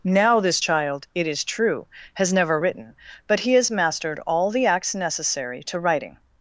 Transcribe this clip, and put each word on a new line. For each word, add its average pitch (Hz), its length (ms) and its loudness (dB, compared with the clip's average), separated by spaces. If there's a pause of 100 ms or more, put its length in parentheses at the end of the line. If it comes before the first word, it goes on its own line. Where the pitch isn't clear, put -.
Now 208 360 4
this 185 220 0
child, 147 540 -2
it 175 140 -2
is 147 160 -4
true, 190 460 -2 (240)
has 185 200 0
never 160 280 2
written, 117 360 -4 (320)
but 208 140 2
he 254 140 2
has 247 160 4
mastered 165 560 -2
all 175 240 0
the 247 160 0
acts - 280 0
necessary 151 680 -6
to - 160 -8
writing. 147 400 -2 (220)